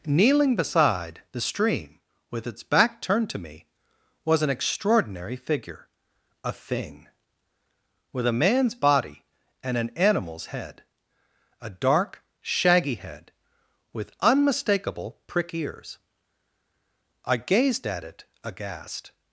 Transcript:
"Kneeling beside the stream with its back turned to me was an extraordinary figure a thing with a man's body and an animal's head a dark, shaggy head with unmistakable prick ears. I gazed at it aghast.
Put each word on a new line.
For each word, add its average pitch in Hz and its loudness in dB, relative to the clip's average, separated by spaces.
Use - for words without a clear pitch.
"Kneeling 254 4
beside 110 2
the 123 -6
stream 127 -2
with 117 -6
its 113 -10
back 208 2
turned 220 0
to - -8
me 80 -10
was 160 4
an 151 0
extraordinary 127 0
figure 123 -6
a 123 -2
thing 76 -8
with 127 -2
a 117 2
man's 233 2
body 135 0
and 127 -2
an 117 -2
animal's 110 0
head 95 -10
a 120 -10
dark, 139 0
shaggy 170 2
head 85 -14
with - -8
unmistakable 202 0
prick 170 -4
ears. 147 -8
I 127 0
gazed 226 0
at 90 -4
it - -16
aghast. 95 -10